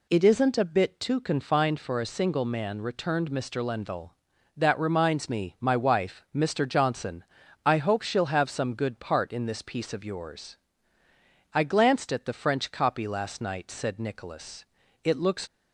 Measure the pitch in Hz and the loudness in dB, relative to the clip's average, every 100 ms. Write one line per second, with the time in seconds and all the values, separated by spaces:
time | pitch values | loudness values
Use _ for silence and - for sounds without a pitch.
0 | _ 170 196 226 269 247 180 175 185 _ | _ 6 8 8 4 4 2 2 2 _
1 | - 254 - 147 - 151 156 156 - 123 | -2 -2 0 -2 2 2 2 0 -2 -4
2 | 117 - 185 143 120 117 104 104 113 - | -4 -2 0 0 -2 -2 -4 -4 -8 -6
3 | - 165 165 135 - 127 120 113 101 90 | -4 -2 -2 -4 -4 -4 -4 -4 -6 -8
4 | 85 _ _ _ _ - 156 147 160 165 | -10 _ _ _ _ 0 2 2 2 4
5 | 165 151 - 113 90 _ 127 123 131 117 | 2 0 -2 -4 -4 _ 0 2 4 2
6 | 92 - _ 143 156 - 135 151 131 117 | 0 -10 _ -2 -2 -2 0 2 2 0
7 | 101 85 _ _ - - 147 156 151 220 | -8 -10 _ _ -20 -2 2 2 2 0
8 | - 202 165 151 139 - 127 110 135 117 | 0 0 2 2 0 -2 -4 -2 -4 -4
9 | - 143 98 120 117 110 - 123 - 107 | -2 0 0 -4 -4 -6 -8 -8 -8 -10
10 | 104 95 82 76 - - _ _ _ _ | -8 -8 -10 -14 -18 -20 _ _ _ _
11 | _ _ _ _ _ 151 151 196 233 269 | _ _ _ _ _ -2 2 4 6 4
12 | - 131 - - 151 139 - - 131 - | 0 -4 -4 -2 0 0 -4 0 0 0
13 | 104 101 101 - 107 92 - - 113 101 | -4 -4 -4 -6 -6 -6 -10 -6 -6 -4
14 | 110 - 90 80 - - _ _ _ _ | -8 -8 -14 -14 -16 -18 _ _ _ _
15 | 156 135 175 190 - _ _ | -2 0 0 -2 -10 _ _